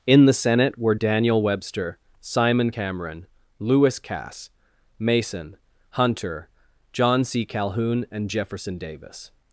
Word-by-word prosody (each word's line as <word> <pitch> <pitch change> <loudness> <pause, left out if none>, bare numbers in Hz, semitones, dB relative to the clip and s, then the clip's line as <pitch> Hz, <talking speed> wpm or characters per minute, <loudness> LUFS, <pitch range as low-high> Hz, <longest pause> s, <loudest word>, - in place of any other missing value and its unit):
In 135 +2 +10
the 135 - +7
Senate 125 +1 +2
were 110 -2 +2
Daniel 110 +1 +2
Webster, 100 -2 -3 0.2
Simon 120 0 +2
Cameron, 95 -6 -7 0.3
Lewis 130 +4 +3
Cass, - - -10 0.5
Mason, 110 -8 -1 0.4
Hunter, 125 -2 -2 0.4
John 125 +1 +3
C. 120 -3 -3
Calhoun, 115 +3 -2
and 105 -2 -6
Jefferson 100 -2 -6
Davis. 80 -5 -14
115 Hz, 115 wpm, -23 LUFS, 100-120 Hz, 0.5 s, In